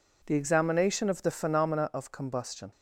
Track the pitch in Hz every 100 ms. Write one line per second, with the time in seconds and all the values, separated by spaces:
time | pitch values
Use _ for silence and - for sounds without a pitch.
0 | _ _ - 151 139 160 165 165 196 -
1 | 214 180 170 - 165 156 160 156 151 -
2 | - - 135 127 120 - 98 _